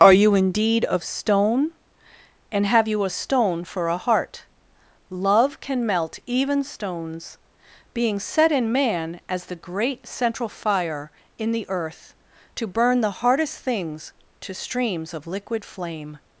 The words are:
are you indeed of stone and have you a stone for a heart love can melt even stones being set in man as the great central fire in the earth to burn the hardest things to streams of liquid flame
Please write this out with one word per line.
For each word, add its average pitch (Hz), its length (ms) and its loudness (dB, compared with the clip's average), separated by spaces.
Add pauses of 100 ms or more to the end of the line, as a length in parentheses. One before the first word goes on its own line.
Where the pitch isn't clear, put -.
are 190 120 10
you 202 200 6
indeed 208 520 2
of - 180 -2
stone 220 680 0 (760)
and 202 140 0
have 220 220 2
you 214 160 0
a 190 60 0
stone 185 540 0
for 175 240 -4
a 170 120 0
heart - 460 0 (680)
love 202 480 2
can 254 260 -2
melt 175 400 -2
even 269 380 0
stones 165 760 -8 (560)
being 233 240 0
set 320 340 2
in 247 200 0
man 175 580 -2
as 185 160 -4
the 180 100 -8
great 202 520 -6
central 233 420 -4
fire 165 600 -2 (260)
in 220 140 -2
the 226 180 -4
earth 165 460 -6 (400)
to 233 100 -4
burn 240 360 2
the 208 200 -2
hardest 277 380 2
things 170 520 -4 (280)
to - 160 -10
streams 196 580 -4
of 156 140 -8
liquid 196 360 -6
flame 156 540 -10 (220)